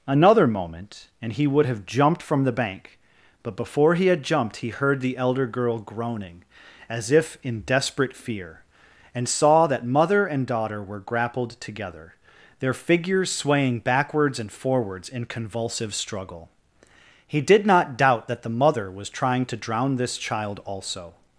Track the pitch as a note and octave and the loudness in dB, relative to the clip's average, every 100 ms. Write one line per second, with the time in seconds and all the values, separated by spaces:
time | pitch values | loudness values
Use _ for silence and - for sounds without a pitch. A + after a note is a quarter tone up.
0 | - C#3 F3+ A3+ C#3+ G2+ F2 E2 G2 - | 2 6 8 8 6 2 -6 -10 -14 -18
1 | - _ A2+ G#2+ D3 C#3+ C#3+ A2 F#2 A#2 | -20 _ -8 0 2 4 2 -2 -4 2
2 | D3 E3+ - C#3 C3+ A#2 A2 F#2+ - _ | 2 2 -2 0 0 0 -4 -6 -18 _
3 | _ _ _ _ A#2 G2 A#2 - D3+ E3+ | _ _ _ _ -12 -8 -6 4 4 4
4 | F#3 E3+ B2+ D#3 A2+ - A#2+ G2+ C#3 C#3 | 2 2 2 0 0 -4 -8 -2 0 0
5 | C3 B2+ B2+ B2+ B2+ B2 A#2+ A2+ G2+ G#2+ | -2 0 0 0 -2 -2 -2 -2 -6 -8
6 | A#2 A2+ F#2 E2+ _ _ - - - A#2 | -6 -6 -10 -16 _ _ -20 -20 -10 -8
7 | G#2 D3+ D#3 - C3 A2+ G2 C3 - - | 2 2 2 -8 -6 -6 0 0 0 -2
8 | B2+ - - G#2 F2 D#2+ _ _ _ _ | -4 -4 -10 -10 -10 -18 _ _ _ _
9 | - A#2+ B2 - D3+ D#3 D#3+ A#2+ A#2+ C#3 | -12 -6 -4 2 6 6 4 0 0 2
10 | E3 G3+ G3 C#3+ B2 A#2 A2 G#2 G2 G#2 | 4 2 2 -2 -2 -2 -2 -6 -8 -12
11 | F#2+ A#2 A#2+ C3 A#2+ A#2 - G#2+ F#2+ D#2+ | -4 -2 -2 -2 -6 -8 -12 -10 -10 -12
12 | E2 _ _ - - _ C3 B2 - F3 | -20 _ _ -20 -20 _ -2 -2 2 2
13 | E3+ F#3+ F3+ - C#3+ C#3+ C3+ A#2+ B2+ B2+ | 2 0 0 -4 0 2 2 0 0 0
14 | C#3+ D3+ D3 A#2+ G#2+ - C3 C3 G#2 F#2 | 2 0 0 -2 -10 -6 -2 0 -2 -8
15 | F#2 B2+ A#2+ A#2+ A2 A#2 A#2 - A2 - | -10 -10 -8 -8 -8 -4 -4 -6 -8 -8
16 | - G#2 F#2+ E2+ E2+ _ _ _ _ _ | -8 -8 -10 -14 -18 _ _ _ _ _
17 | _ _ _ D3+ C3 G#3+ G#3 F3+ D#3 A#2+ | _ _ _ -4 4 4 6 4 2 2
18 | C3+ A2+ - A#2+ A#2 A#2 D3 C3 F#2+ F#2+ | 2 2 -2 -8 -6 2 2 2 -6 -10
19 | G2+ - C3 B2+ B2+ A2+ A#2 A2+ C3+ C3 | -12 -4 0 0 -2 -6 -4 -2 0 -2
20 | B2 - - A2 G#2+ G2+ - G2 - F#2+ | -4 -6 -6 -6 -6 -10 -10 -10 -10 -12
21 | E2+ _ _ | -14 _ _